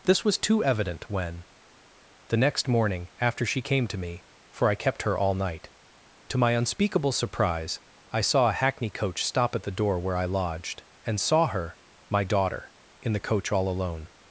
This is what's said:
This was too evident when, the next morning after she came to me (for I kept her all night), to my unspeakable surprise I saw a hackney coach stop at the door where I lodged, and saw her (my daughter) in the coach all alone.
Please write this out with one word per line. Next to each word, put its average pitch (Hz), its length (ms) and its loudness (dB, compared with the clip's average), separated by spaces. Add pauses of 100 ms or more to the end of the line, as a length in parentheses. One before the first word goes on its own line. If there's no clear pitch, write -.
This 185 220 2
was 208 140 2
too 214 240 2
evident 107 480 0
when, 87 320 -2 (840)
the 113 80 2
next 131 300 2
morning 104 420 2 (100)
after 120 260 0
she 127 160 -2
came 131 260 0
to 98 120 -6
me 87 260 -8 (240)
(for - 180 2
I 104 60 6
kept - 300 -2
her 101 120 2
all 95 200 2
night), 92 340 -4 (600)
to 127 100 0
my 120 140 4
unspeakable 143 580 0
surprise 85 680 -2 (300)
I 113 100 0
saw 123 280 4
a 101 100 -2
hackney 131 300 0
coach - 340 -4
stop 123 300 0
at 107 80 -2
the 95 160 -6
door 101 220 0
where 90 180 -2
I 92 80 0
lodged, 90 580 -4 (220)
and 104 160 -2
saw 160 260 2
her 87 300 -4 (320)
(my 101 140 2
daughter) 95 500 0 (300)
in 110 100 0
the 104 140 -2
coach 104 240 0
all 95 180 2
alone. 87 380 -4 (240)